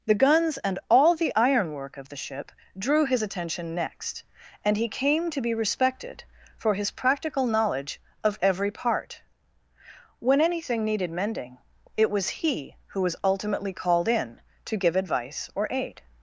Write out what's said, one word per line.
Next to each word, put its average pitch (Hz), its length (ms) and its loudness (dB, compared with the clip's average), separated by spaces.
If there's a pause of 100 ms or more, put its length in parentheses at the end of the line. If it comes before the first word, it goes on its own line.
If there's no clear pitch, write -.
The 214 80 4
guns 302 420 4
and 190 220 -2 (100)
all 285 260 8
the 311 200 0
ironwork 180 600 2
of 135 140 -12
the 143 60 -10
ship - 360 -8 (240)
drew 277 300 2
his 240 180 0
attention 170 540 -4
next, - 480 -6 (400)
and 208 140 2
he 226 100 0
came 294 440 0
to 285 100 -4
be 233 120 -2
respected - 720 -2 (340)
for 214 180 0
his 202 160 -4
practical 269 560 -2
knowledge 196 540 -2 (220)
of 208 180 0
every 196 300 2
part; - 500 -4 (1000)
when 269 200 4
anything 320 440 0
needed 202 260 -2
mending, 165 460 -6 (400)
it 220 140 4
was 196 180 -2
he 196 480 -4 (100)
who 196 140 -6
was 180 240 0
ultimately 196 480 -2
called 175 340 0
in 139 340 -2 (260)
to 214 100 -4
give 170 180 2
advice 151 580 -2
or 208 160 -2
aid. 214 320 -6 (220)